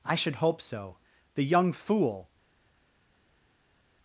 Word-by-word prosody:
"I 165 Hz, -, 0 dB
should 165 Hz, -2 st, 0 dB
hope 165 Hz, 0 st, +1 dB
so. 100 Hz, -6 st, -9 dB, 0.4 s
The 145 Hz, -, +1 dB
young 175 Hz, +4 st, +4 dB
fool!" 135 Hz, -, -1 dB
160 Hz, 105 wpm, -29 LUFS, 110-170 Hz, 0.4 s, young